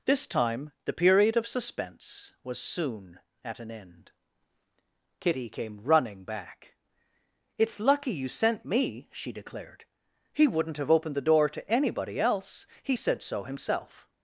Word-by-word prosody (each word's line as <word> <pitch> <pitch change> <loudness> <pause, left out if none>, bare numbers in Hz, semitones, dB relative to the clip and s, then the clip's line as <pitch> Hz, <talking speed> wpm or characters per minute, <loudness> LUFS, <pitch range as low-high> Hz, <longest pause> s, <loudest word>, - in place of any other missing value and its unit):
This 275 0 +6
time 120 +5 -2
the - - -3
period 195 +6 +4
of 230 0 0
suspense 255 - -1
was 125 -1 -4
soon 110 - +1 0.2
at 115 -2 -9
an 115 -1 -12
end. 95 -7 -16 1.1
Kitty 130 -9 -2
came 110 -1 -9
running 120 -8 +1
back. 105 -2 -11 0.8
"It's 220 -1 +2
lucky 280 +3 +2
you 135 -9 -5
sent 225 - +2
me," 245 +6 -2
she - - -6
declared. - - -13 0.5
"He 305 0 +5
wouldn't 160 - -3
have 145 -2 -5
opened 160 -2 +2
the 140 - -2
door 155 +1 +4
to - - -8
anybody 250 +6 -1
else - - -1 0.2
he 265 -3 0
said - - +4
so - - 0
himself." - - -3
160 Hz, 150 wpm, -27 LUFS, -, 1.1 s, This